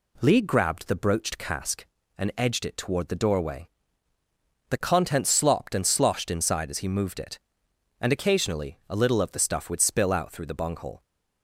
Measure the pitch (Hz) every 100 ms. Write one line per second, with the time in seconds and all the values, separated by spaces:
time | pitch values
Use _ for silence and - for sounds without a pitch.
0 | _ _ 127 233 202 123 85 82 - 87
1 | 101 101 - - - 73 - - - _
2 | _ - 101 - 123 - - - - 90
3 | 82 87 107 98 80 67 82 _ _ _
4 | _ _ _ _ _ _ _ 131 - 180
5 | - 139 - - 147 120 - 98 92 -
6 | 131 - - 85 - 85 76 71 95 98
7 | 95 - - - _ _ _ _ _ _
8 | 120 143 202 190 - 78 71 - _ 101
9 | 123 113 87 - - 78 - 85 - -
10 | 95 92 69 - 78 76 82 82 71 -
11 | _ _ _ _